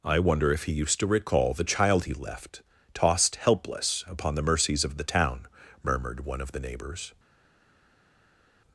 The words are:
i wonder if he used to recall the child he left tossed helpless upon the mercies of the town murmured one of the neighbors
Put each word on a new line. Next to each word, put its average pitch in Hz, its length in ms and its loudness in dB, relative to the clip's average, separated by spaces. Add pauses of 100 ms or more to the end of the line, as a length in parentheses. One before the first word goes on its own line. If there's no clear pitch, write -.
i 80 140 2
wonder 76 340 4
if 73 120 -2
he - 80 -4
used 76 280 0
to 107 80 0
recall 80 460 2
the - 100 -2
child 98 420 2
he 67 100 -6
left - 480 -12 (320)
tossed - 420 4
helpless - 720 0
upon 78 260 -4
the 76 80 0
mercies 76 440 2
of 71 100 -6
the 76 80 -8
town 67 420 0 (380)
murmured 62 400 -4
one 67 160 -6
of 65 140 -8
the 71 60 -6
neighbors 64 540 -10 (1600)